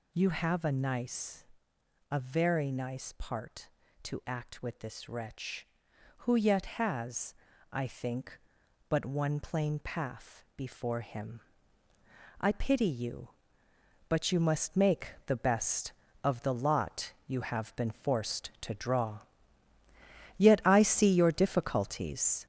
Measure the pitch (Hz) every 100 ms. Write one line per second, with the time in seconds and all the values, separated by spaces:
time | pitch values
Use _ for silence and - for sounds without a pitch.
0 | _ 170 190 160 165 175 160 135 135 127
1 | 123 - - - - - _ _ _ _
2 | _ 143 127 156 170 165 139 131 131 131
3 | - - - 117 120 - - _ _ _
4 | - - - 123 - - 123 - 110 -
5 | - 117 110 - - - - _ _ _
6 | - _ - 240 214 196 - - 226 131
7 | 120 123 - - _ _ _ 135 131 -
8 | 123 120 - - _ _ _ _ _ 147
9 | 123 143 143 147 - 160 151 147 - -
10 | 135 120 - - _ - 131 - 120 117
11 | 113 107 110 113 _ _ _ _ _ _
12 | _ - - - 202 - - 269 208 120
13 | 120 135 127 _ _ _ _ _ _ _
14 | _ 160 - 175 165 156 - 190 196 165
15 | - - - 127 127 113 - - - -
16 | _ _ 143 120 139 123 139 147 98 -
17 | - - - 131 - 110 107 - 117 -
18 | - 120 110 - - - - 110 - 127
19 | 113 104 - _ _ _ _ _ _ -
20 | - - - - 208 214 185 202 214 -
21 | 208 180 170 160 190 - - 110 98 -
22 | 82 73 - -